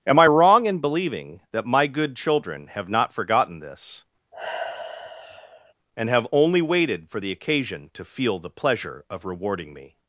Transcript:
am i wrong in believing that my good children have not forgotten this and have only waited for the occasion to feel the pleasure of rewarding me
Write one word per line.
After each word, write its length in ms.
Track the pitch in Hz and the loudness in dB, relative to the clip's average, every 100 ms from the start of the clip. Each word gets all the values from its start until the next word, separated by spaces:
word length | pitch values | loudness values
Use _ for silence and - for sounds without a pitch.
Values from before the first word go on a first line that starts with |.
| - | 6
am 100 | 147 | 8
i 80 | |
wrong 420 | 160 151 180 220 | 8 8 8 6
in 140 | 226 185 | 4 -2
believing 600 | 143 160 180 95 71 85 _ | -2 -2 -2 -6 -10 -18 _
that 140 | 110 | -6
my 220 | 110 131 147 | 0 2 2
good 280 | 139 151 | -2 -4
children 520 | 123 160 151 92 73 73 | -4 -2 -2 -2 -12 -10
have 180 | 104 92 | -10 -4
not 260 | 110 - | -2 -2
forgotten 460 | - 95 113 120 82 | -4 0 0 0 -6
this 460 | 73 67 - - _ _ _ - - - - - - - - - - - - - _ _ _ | -14 -16 -18 -20 _ _ _ -14 -10 -8 -8 -10 -14 -14 -16 -18 -20 -20 -20 -20 _ _ _
and 140 | - 113 | -8 0
have 180 | 123 113 | 0 2
only 300 | 143 160 180 | 2 4 2
waited 480 | 160 180 156 90 78 | 2 2 0 -2 -6
for 100 | 107 | -8
the 140 | 95 | -6
occasion 580 | 92 - 151 117 82 71 | -6 -2 -2 -2 -8 -12
to 100 | - | -16
feel 360 | - - 127 92 | -14 -4 -2 -2
the 100 | 82 | -8
pleasure 560 | - 143 117 87 62 _ | -4 -2 -2 -4 -12 _
of 140 | 92 | -10
rewarding 500 | 95 90 101 95 76 | -8 -6 -4 -6 -8
me 220 | 71 69 _ | -16 -20 _